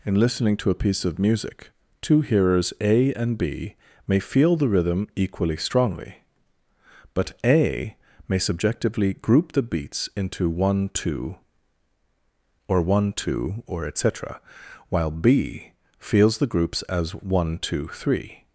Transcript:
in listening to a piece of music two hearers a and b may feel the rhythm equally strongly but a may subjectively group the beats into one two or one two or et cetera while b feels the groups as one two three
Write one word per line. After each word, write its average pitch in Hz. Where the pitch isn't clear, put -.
in 98
listening 107
to 101
a 90
piece 98
of 87
music 107
two 156
hearers 92
a 117
and 117
b 78
may 98
feel 156
the 151
rhythm 92
equally 87
strongly -
but -
a 110
may 95
subjectively 104
group 147
the 143
beats 85
into 92
one 95
two 73
or 92
one 101
two 76
or 85
et 76
cetera -
while 82
b 82
feels 107
the 143
groups 85
as 87
one 85
two 78
three -